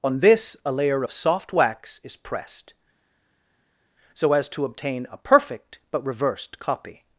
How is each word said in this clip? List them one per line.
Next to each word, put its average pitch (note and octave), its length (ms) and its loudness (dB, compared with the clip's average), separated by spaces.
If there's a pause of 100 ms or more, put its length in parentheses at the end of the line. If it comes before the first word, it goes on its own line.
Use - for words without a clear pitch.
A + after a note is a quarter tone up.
On C3+ 140 -2
this A3 480 4
a C#3+ 60 -2
layer C3+ 320 0
of B2+ 100 -6
soft F3+ 440 -2
wax B2+ 500 0
is - 140 -6
pressed, - 580 -10 (1400)
so D3 200 2
as C#3+ 160 2
to D3 140 -4
obtain B2+ 460 -6
a - 80 -18
perfect - 640 2 (120)
but C3+ 120 -2
reversed C3 560 -4
copy. - 460 -8 (120)